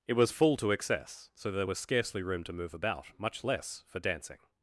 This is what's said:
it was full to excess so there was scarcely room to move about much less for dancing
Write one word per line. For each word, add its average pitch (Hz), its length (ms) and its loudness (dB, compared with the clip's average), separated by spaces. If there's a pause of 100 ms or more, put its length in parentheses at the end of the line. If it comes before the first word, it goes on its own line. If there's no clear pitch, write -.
it 123 60 0
was 117 180 6
full 156 260 6
to 104 140 2
excess - 640 -2
so - 160 -4
there 95 160 0
was 95 140 -2
scarcely 113 440 0
room 90 220 -2
to - 80 -10
move 87 200 -6
about 85 340 -4 (120)
much 107 240 -6
less 117 440 -4
for - 120 -10
dancing 85 400 -4 (240)